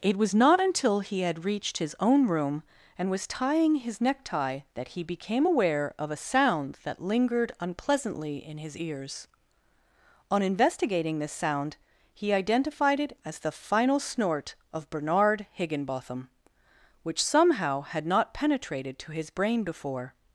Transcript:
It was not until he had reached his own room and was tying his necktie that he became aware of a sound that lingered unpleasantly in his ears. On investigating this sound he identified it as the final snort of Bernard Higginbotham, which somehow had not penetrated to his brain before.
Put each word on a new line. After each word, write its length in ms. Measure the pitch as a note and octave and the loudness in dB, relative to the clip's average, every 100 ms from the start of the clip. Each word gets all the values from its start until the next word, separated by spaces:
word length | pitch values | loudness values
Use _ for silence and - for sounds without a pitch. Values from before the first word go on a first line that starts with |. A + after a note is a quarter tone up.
It 160 | F#3+ G3 | 0 2
was 160 | G#3+ | 2
not 260 | G#3 C4 F4+ | 6 6 6
until 420 | F#4+ E4+ B3 G3+ | 4 2 2 0
he 200 | G3 F#3+ | -2 -2
had 240 | F3+ E3 | -2 -2
reached 320 | F3+ G#3 - - | -4 -4 -4 -4
his 180 | D3+ - | -6 0
own 280 | G3+ C#4+ B3 | 4 4 4
room 360 | E3 C#3+ D3 - _ _ - | 2 0 -4 -8 _ _ -6
and 140 | F#3 | -4
was 160 | F#3+ - | -4 -6
tying 480 | - C4 D#4+ D#4+ | -4 0 2 2
his 260 | D4+ A#3+ G#3 | 2 -2 -2
necktie 600 | A#3+ C#4 - E3 C3+ C3+ - | -2 -2 -6 -4 -2 -4 -10
that 160 | - B2+ | -10 -8
he 140 | F3+ | -8
became 420 | E3 F3 - A#3 | -8 -8 -4 0
aware 500 | E4 D#4 F3+ D3 C#3+ - | 2 4 2 2 -2 -4
of 100 | D3+ | -6
a 80 | D3+ | -6
sound 640 | - C4 C4+ D#3 C#3 C#3+ | 0 2 4 2 -4 -8
that 180 | - - | -8 -6
lingered 520 | F3 A#3 B3 A#3+ A#3 - | -2 2 2 2 -2 -4
unpleasantly 760 | F3 F3 - C#4 A3+ - D3+ C#3+ | -8 -4 0 0 0 -6 -6 -8
in 220 | D3+ D#3 | -10 -12
his 180 | D3+ C#3+ | -12 -8
ears. 520 | E3 C#3 C3+ - - _ _ _ _ _ _ _ _ _ _ | -6 -6 -10 -14 -16 _ _ _ _ _ _ _ _ _ _
On 120 | G3+ | 0
investigating 800 | F#3+ F#3+ C#4 - C4+ F3+ D#3+ D#3 | 2 4 2 2 -2 0 0 -2
this 120 | D3+ | -4
sound 460 | - D#3+ C#3+ D3 - _ _ _ | -4 -2 -2 -4 -10 _ _ _
he 200 | _ G#3 | _ 0
identified 680 | G3 F#3 A#3 C#4+ - C#4+ C#4 | 0 2 2 0 0 2 2
it 180 | D4 - | -2 -6
as 160 | D#3+ - | -14 -6
the 120 | D#3 | -6
final 480 | - - G#3 B3+ C#4 | -6 0 2 4 2
snort 560 | - - G3 D3+ - - _ | 0 -2 0 0 -4 -18 _
of 160 | D#3+ D3+ | -12 -8
Bernard 560 | D#3 D3+ F3+ G#3 G#3 G3+ | -6 0 4 4 2 -6
Higginbotham, 800 | - E3+ D3 C#3 C3 - B2+ C3 _ _ _ _ _ _ _ | -6 -4 -4 -4 -6 -6 -10 -10 _ _ _ _ _ _ _
which 220 | E3 D#3+ | -6 -4
somehow 580 | - D4 F4 A#3+ D#3 C#3 | 2 6 6 4 0 -2
had 240 | C#3+ E3 D#3 | -4 -4 0
not 280 | F#3+ - | 0 0
penetrated 640 | - D4+ C#4 - C#3 C3 C3 | -2 0 0 -2 -6 -6 -10
to 140 | - | -8
his 180 | D#3 D3+ | -8 -6
brain 340 | - G#3 A#3 | -2 0 0
before. 520 | F#3 D#3 C#3+ C3 B2+ _ _ | -2 -6 -6 -6 -8 _ _